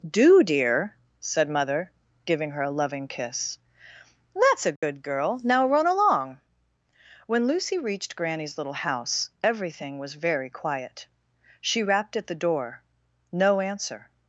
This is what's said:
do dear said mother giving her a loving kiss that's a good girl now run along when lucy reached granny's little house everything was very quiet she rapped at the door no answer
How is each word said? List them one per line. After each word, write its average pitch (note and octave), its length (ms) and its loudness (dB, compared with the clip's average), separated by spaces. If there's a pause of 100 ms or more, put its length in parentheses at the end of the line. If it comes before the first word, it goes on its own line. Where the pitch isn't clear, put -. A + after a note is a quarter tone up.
do E4 320 8
dear C#3+ 540 2 (240)
said - 280 0
mother D3 440 -2 (340)
giving D#3 240 -2
her D3 140 -6
a C#3+ 100 -4
loving C#3+ 340 -4
kiss - 520 -8 (760)
that's B4 320 4
a F3 60 2
good C#3+ 320 -6
girl C#3+ 400 -2
now B3+ 240 4
run D4 180 2
along D#4+ 540 2 (880)
when A#3 200 2
lucy F4+ 320 0
reached G#3 380 -4
granny's D#3+ 400 -4
little C#3 240 -6
house - 480 -4 (160)
everything F3 540 -2
was C#3 160 -10
very D3+ 340 -2
quiet C3+ 580 -6 (540)
she - 240 -2
rapped G3+ 320 0
at G#3+ 120 -4
the E3 140 -6
door C#3+ 400 -2 (480)
no G3 300 2
answer F#3+ 500 -6 (200)